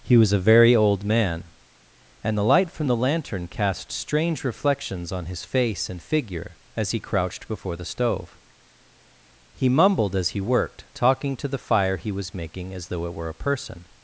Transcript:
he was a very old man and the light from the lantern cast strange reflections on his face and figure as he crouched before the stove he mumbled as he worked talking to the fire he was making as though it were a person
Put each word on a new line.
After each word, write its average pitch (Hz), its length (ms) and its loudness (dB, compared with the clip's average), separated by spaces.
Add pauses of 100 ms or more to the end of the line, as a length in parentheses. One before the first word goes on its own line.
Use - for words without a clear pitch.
he 123 160 4
was 107 160 6
a 101 60 2
very 117 360 6
old 104 280 4
man 101 400 0 (800)
and 107 140 -2
the 104 60 0
light 151 260 4
from 147 200 -4
the 123 80 2
lantern 120 520 -2
cast - 440 -4
strange 156 520 -2
reflections 110 680 -2
on 90 140 -4
his 90 180 -8
face 120 460 -2
and 90 120 -8
figure 101 560 -4 (180)
as 110 160 -2
he 113 80 -2
crouched - 480 -2
before 95 280 -4
the 82 100 -10
stove 98 520 -2 (1160)
he 131 140 0
mumbled 127 480 2
as 92 140 0
he 101 100 -4
worked 101 540 -2
talking 131 420 0
to - 120 -8
the 131 100 -4
fire 95 400 0
he 104 140 -6
was 95 220 -6
making 90 400 -6
as 90 140 -10
though 85 180 -4
it 85 80 -6
were 85 140 -6
a 80 60 -6
person 95 520 -6 (180)